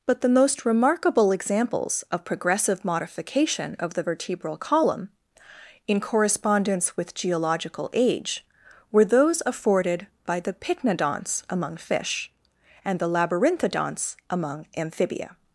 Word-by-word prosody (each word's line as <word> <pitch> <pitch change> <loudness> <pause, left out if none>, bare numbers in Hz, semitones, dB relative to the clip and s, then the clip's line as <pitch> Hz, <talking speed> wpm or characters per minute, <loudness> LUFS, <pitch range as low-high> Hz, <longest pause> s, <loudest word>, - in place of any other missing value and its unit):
But 255 - +1
the 255 - +3
most 270 +2 +5
remarkable 240 - +4
examples 205 +5 -1
of 175 0 -3
progressive 185 +3 +1
modification 190 - -2
of 175 0 -4
the 175 - -2
vertebral 170 -1 -5
column, 225 -10 +1 0.8
in 205 -2 +2
correspondence 205 -3 +2
with 175 - -5
geological 165 -2 -2
age, 240 +2 0 0.4
were 215 0 +7
those 280 +10 +4
afforded 190 -6 +1 0.2
by 175 0 -1
the 195 +3 -4
Pycnodonts 195 - -2
among 175 -3 -4
fish, 170 - -3 0.5
and 195 -2 -2
the 170 - 0
Labyrinthodonts 175 - 0
among 155 -4 -4
Amphibia. 165 +3 -4
195 Hz, 115 wpm, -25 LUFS, 175-235 Hz, 0.8 s, were